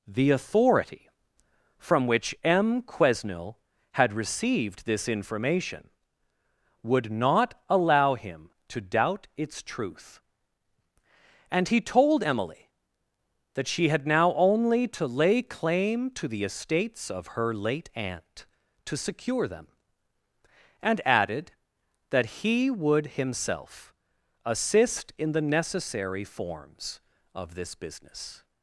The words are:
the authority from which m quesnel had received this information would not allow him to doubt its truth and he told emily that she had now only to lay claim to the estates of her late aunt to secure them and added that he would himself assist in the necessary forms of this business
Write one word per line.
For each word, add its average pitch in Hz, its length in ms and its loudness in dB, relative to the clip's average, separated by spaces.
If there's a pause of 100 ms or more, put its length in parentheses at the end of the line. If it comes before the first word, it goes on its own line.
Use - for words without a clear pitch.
the 131 240 2
authority 202 760 2 (680)
from 135 300 2
which 117 360 0
m 214 380 2
quesnel 107 760 0 (360)
had 120 200 2
received 113 720 -4
this 110 220 -2
information 113 800 -4 (920)
would 117 300 0
not 143 580 0
allow 151 460 4
him 82 340 -14 (200)
to 117 120 -8
doubt 113 460 0 (100)
its - 240 -8
truth - 600 -12 (1300)
and 180 200 0
he 233 100 4
told 285 420 4
emily 110 400 -2 (920)
that 135 160 -4
she 170 180 0
had 143 180 0
now 160 280 4
only 233 520 2
to 165 220 -4
lay 165 340 2
claim 208 680 -2
to - 180 -8
the 107 160 -4
estates 165 680 -4
of 92 280 -8
her 117 160 0
late 113 420 -4
aunt 92 500 -10 (380)
to 147 140 -6
secure 220 500 -4
them 80 200 -12 (1120)
and 226 240 2
added 113 460 4 (580)
that 123 320 0
he 247 300 2
would 151 340 2
himself 120 880 -6 (500)
assist - 760 0
in 156 140 -2
the 160 80 0
necessary 123 840 -2
forms 80 760 -12 (360)
of 85 180 -10
this 87 220 -8
business - 680 -14 (180)